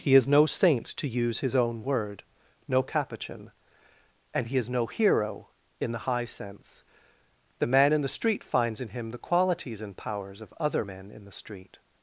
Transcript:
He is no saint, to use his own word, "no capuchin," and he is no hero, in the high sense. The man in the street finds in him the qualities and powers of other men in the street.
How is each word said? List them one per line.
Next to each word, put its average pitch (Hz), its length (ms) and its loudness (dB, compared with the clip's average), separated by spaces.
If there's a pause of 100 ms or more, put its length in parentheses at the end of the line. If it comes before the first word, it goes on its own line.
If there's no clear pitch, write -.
He 135 120 6
is 127 120 8
no 143 200 6
saint, 151 400 2 (100)
to 147 100 -4
use 117 340 0
his 127 140 -2
own 117 280 2
word, 107 400 -2 (440)
"no 131 140 2
capuchin," 123 680 -6 (840)
and 123 140 -2
he 127 100 -2
is 113 100 0
no 123 200 0
hero, 107 640 0 (300)
in 120 120 -2
the 117 80 -4 (100)
high 120 160 0
sense. - 560 -12 (800)
The 143 80 2
man 139 260 6
in 151 80 2
the 139 60 -2
street - 360 -2
finds 117 380 0
in 117 80 -8
him 113 220 -8
the 113 80 -10
qualities 175 600 0
and 101 160 -8
powers 101 460 -8
of 104 180 -14
other 147 240 0
men 98 300 -8
in 113 140 -14
the 101 80 -14
street. - 460 -14 (240)